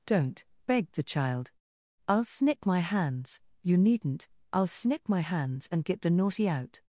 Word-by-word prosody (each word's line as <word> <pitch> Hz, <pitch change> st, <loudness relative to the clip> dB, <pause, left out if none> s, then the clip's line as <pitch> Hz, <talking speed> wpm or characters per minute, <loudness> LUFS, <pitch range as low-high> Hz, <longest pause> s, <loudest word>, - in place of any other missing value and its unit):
"Don't," 165 Hz, -, 0 dB, 0.2 s
begged 245 Hz, -9 st, 0 dB
the 155 Hz, -, -2 dB
child, 130 Hz, -3 st, -2 dB, 0.6 s
"I'll 205 Hz, +4 st, +4 dB
snip 275 Hz, +4 st, +2 dB
my 185 Hz, -2 st, +3 dB
hands, 165 Hz, -9 st, -1 dB, 0.2 s
you 180 Hz, 0 st, +3 dB
needn't; 190 Hz, -, +2 dB, 0.2 s
I'll 190 Hz, 0 st, +3 dB
snip 240 Hz, -, +1 dB
my 190 Hz, -4 st, +2 dB
hands 150 Hz, -6 st, -3 dB
and 165 Hz, -2 st, 0 dB
get 185 Hz, +6 st, -3 dB
the 170 Hz, -, +1 dB
naughty 195 Hz, +4 st, +2 dB
out." 135 Hz, -8 st, -5 dB
180 Hz, 165 wpm, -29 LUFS, 145-205 Hz, 0.6 s, I'll